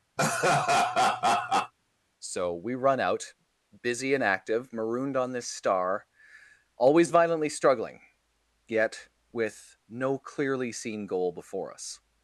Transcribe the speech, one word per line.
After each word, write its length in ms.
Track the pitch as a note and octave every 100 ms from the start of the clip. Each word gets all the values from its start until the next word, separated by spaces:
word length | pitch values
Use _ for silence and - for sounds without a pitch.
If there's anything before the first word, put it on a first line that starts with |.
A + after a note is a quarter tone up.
| _ - A3 - F3+ D#3 B2 - A#2+ - B2+ - B2 A2+ - - - _ _ _ _ _
So 360 | - G2+ F2+
we 200 | F2 G2+
run 240 | B2+ C3+ C3
out, 340 | F#2 A2 - _ _ _ _ G#2
busy 320 | A#2+ A#2+ C3+
and 100 | C#3
active, 500 | A2 F#2+ - A2+ B2+
marooned 440 | A2+ A2 A#2+ C#3 C3
on 140 | B2+
this 160 | B2 -
star, 600 | - B2 F#2+ F2+ G#2 - _ - - - _ _ -
always 340 | B2+ D#3+ E3
violently 380 | E3+ E3+ E3 D3+
struggling, 520 | - D3+ B2 E2+ B1+ - _ _ _ _ _ _
yet 420 | A2 A2 - - _ _
with 460 | A#2+ A2 - - _ _
no 300 | A#2 C3 C3+
clearly 540 | - - C#3 C3+ B2
seen 360 | A2 A#2 G#2+ G2+
goal 240 | F#2 F2+
before 420 | E2+ - F#2+ D#2+
us. 280 | - - - _ _